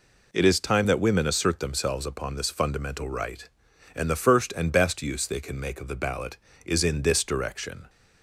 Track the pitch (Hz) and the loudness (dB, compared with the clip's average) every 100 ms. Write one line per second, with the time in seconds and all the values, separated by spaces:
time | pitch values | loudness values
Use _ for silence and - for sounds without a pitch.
0 | _ _ _ - 92 85 - 107 101 76 | _ _ _ 4 4 4 2 2 4 4
1 | 107 95 76 - 92 82 69 67 71 65 | 4 2 2 2 0 0 -4 -2 -2 -4
2 | 69 69 69 69 - - 76 69 69 67 | -6 -6 -8 -6 -6 -2 -2 -2 -6 -8
3 | 65 64 58 - - _ _ _ - - | -8 -6 -6 -8 -18 _ _ _ -14 -4
4 | 80 80 - 123 - - 82 87 90 - | -2 2 6 4 4 -2 2 4 4 0
5 | 73 69 - 67 67 69 67 69 69 67 | -6 -6 -4 -6 -6 -8 -8 -8 -10 -6
6 | 65 64 62 - _ - - 87 85 76 | -6 -6 -10 -14 _ -18 -2 0 2 2
7 | 71 80 - 67 58 - - 50 - _ | 2 0 0 -4 -4 -8 -12 -12 -18 _
8 | _ _ | _ _